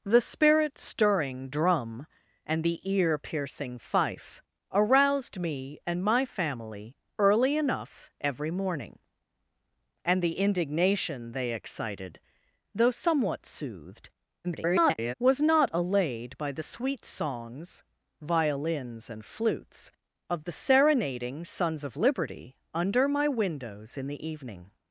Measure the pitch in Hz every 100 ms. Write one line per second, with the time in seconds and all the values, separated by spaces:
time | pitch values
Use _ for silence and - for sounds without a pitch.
0 | 196 240 - - 302 311 302 - - -
1 | 208 196 139 127 131 143 175 160 113 113
2 | 151 _ _ _ - 160 160 170 190 196
3 | 170 151 - 156 139 - 131 123 - 190
4 | 143 95 - - _ _ _ 202 214 262
5 | 277 285 - 185 170 139 131 147 - 175
6 | 196 240 269 - 160 123 110 107 107 -
7 | _ - 202 214 262 302 294 127 113 -
8 | - _ 143 135 156 180 190 160 101 -
9 | _ _ _ _ _ _ _ _ _ _
10 | - 185 170 165 202 180 147 156 185 202
11 | - 131 117 127 123 113 - - 117 98
12 | 92 - _ _ _ _ _ 196 240 240
13 | 339 311 202 135 - - 139 95 78 104
14 | - _ _ _ 180 165 170 233 330 -
15 | 233 240 254 269 302 320 285 175 175 196
16 | 165 117 120 - 143 139 147 - 262 277
17 | - - 160 123 117 127 175 - _ _
18 | _ _ 151 165 156 139 156 156 123 113
19 | - 110 - - 226 160 - - - _
20 | _ _ _ 170 156 - - 262 294 285
21 | 151 123 120 143 170 - 175 156 139 135
22 | 233 262 127 82 90 _ _ 165 185 233
23 | 277 285 294 240 196 147 123 101 107 -
24 | 135 147 160 156 127 92 92 _ _